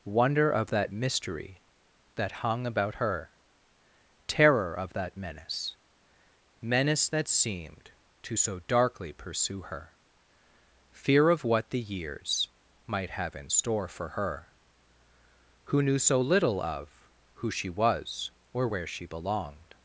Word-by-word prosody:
Wonder 130 +8 +4
of 110 -6 0
that 100 -3 +1
mystery 100 -4 -4 0.5
that - - -4
hung 120 +1 -1
about 105 -3 -1
her; - - -3 1.0
terror 130 - +6
of 95 +3 -7
that 95 -2 -6
menace 85 -6 -6 0.9
menace 130 +6 +3
that 155 -1 -1
seemed 90 -9 +1 0.3
to 110 - -6
so 95 -3 +2
darkly 120 -10 +2
pursue 95 +4 -3
her; - - -12 1.0
fear 145 +4 +5
of 170 -3 +3
what 115 -1 +1
the 125 - -2
years 90 - -2 0.4
might 95 -3 -4
have 90 -3 -5
in 70 0 -13
store 105 -3 +3
for - - -9
her, - - -5 1.1
who 145 0 +2
knew 135 0 +2
so 130 -1 +6
little 130 - +3
of - - -8 0.2
who - - -5
she 95 - -3
was 90 - 0 0.2
or 125 0 0
where 100 -7 -3
she 85 - -8
belonged. 85 -2 -6
105 Hz, 130 wpm, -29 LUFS, 90-125 Hz, 1.1 s, terror